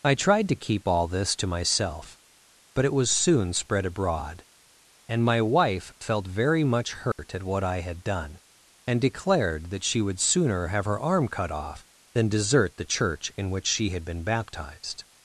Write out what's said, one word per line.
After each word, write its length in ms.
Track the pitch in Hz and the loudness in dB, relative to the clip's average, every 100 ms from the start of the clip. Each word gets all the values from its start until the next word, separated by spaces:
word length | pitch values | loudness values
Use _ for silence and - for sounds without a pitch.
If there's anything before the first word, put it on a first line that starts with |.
I 120 | 143 | 4
tried 340 | 139 - 208 196 | 4 4 4 4
to 60 | |
keep 320 | 151 - 104 - | -2 0 0 2
all 200 | 87 85 | 2 2
this 280 | 90 101 | 0 0
to 120 | - 95 | -2 -2
myself; 720 | 85 87 - 95 80 - - _ _ _ _ _ | -2 0 0 0 -4 -14 -20 _ _ _ _ _
but 120 | - | 0
it 80 | 135 | 2
was 180 | 139 120 | 2 2
soon 420 | - - 151 87 | 2 4 4 4
spread 320 | 87 - 101 | -2 0 0
abroad, 600 | 92 87 95 80 73 82 - - _ _ _ _ - | 0 0 0 0 -4 -12 -20 -20 _ _ _ _ -4
and 160 | 113 | 2
my 200 | 117 117 | 4 4
wife 500 | 110 151 151 95 - - | 4 4 2 0 -6 -14
felt 260 | - 107 | -2 -2
very 380 | 92 92 131 160 | -2 0 2 4
much 300 | 147 120 120 - | 2 2 -2 -6
hurt 300 | 127 - - | -4 -4 -6
at 80 | 92 | -8
what 200 | 92 95 | -4 -2
I 180 | 92 90 | 0 -2
had 220 | 87 87 | -6 -6
done, 360 | 104 92 76 80 _ _ _ _ - | -4 -4 -6 -14 _ _ _ _ -2
and 120 | 123 | 0
declared 680 | 127 - 185 185 95 78 82 | 0 -2 0 2 2 -2 -6
that 140 | 98 | -6
she 180 | - 120 | -2 0
would 180 | 101 92 | 0 0
sooner 480 | - 180 156 92 85 | 0 2 2 0 0
have 180 | 101 | -2
her 160 | 98 104 | -2 -2
arm 260 | 147 185 123 | 0 0 0
cut 240 | - 87 | -2 -4
off 340 | 76 73 76 - _ _ | -4 -8 -12 -18 _ _
than 160 | 120 110 | 0 2
desert 480 | 107 101 139 110 - | 2 4 4 2 -2
the 80 | |
church 480 | 90 - 104 76 - - | -6 -2 -2 -2 -8 -6
in 120 | 98 | -4
which 160 | 95 - | -4 -2
she 220 | - 104 | -2 -2
had 160 | 90 | -4
been 180 | 82 85 | -6 -6
baptized. 840 | 85 113 107 - 76 78 - - - _ | -2 -2 -4 -10 -12 -12 -14 -14 -16 _